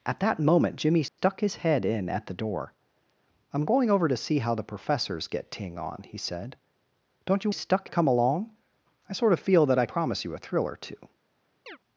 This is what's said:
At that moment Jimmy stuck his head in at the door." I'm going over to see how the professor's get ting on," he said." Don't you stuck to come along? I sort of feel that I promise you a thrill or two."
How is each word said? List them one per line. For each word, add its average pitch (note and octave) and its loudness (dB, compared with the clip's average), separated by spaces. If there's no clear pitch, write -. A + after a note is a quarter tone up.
At B2 -4
that G#3 0
moment D3 4
Jimmy D#3+ 2
stuck - -2
his G3+ -2
head C#3+ 2
in G2 0
at F2 -4
the F#2+ -8
door." F2+ -4
I'm D3 0
going A#3+ 2
over F#3+ 4
to C3+ 2
see D3+ -2
how A#2 0
the A2 -4
professor's G2+ -4
get - -6
ting F2 -8
on," E2 -8
he G#2+ -14
said." F#2+ -8
Don't F#3+ 0
you G#3 0
stuck - -2
to - -16
come E3 2
along? C3+ 2
I G3+ -8
sort G#3+ 2
of D#3+ 2
feel E3+ 6
that B2+ 4
I A#2+ 2
promise C3 -4
you E2 -6
a D#2+ -8
thrill C#3 -2
or C#2+ -6
two." - -16